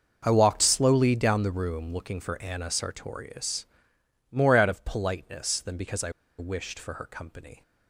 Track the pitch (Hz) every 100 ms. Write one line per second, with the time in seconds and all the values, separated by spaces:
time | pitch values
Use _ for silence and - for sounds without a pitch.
0 | _ _ 117 113 107 - - - 131 131
1 | 127 120 117 104 101 90 90 80 82 87
2 | - 92 - - 92 90 85 - - -
3 | - - - - - - - _ _ _
4 | _ _ _ 127 139 123 101 95 - 113
5 | 95 92 - 98 - - - 90 95 101
6 | 85 - _ - 87 92 - - - 80
7 | - - 82 - 73 - _ _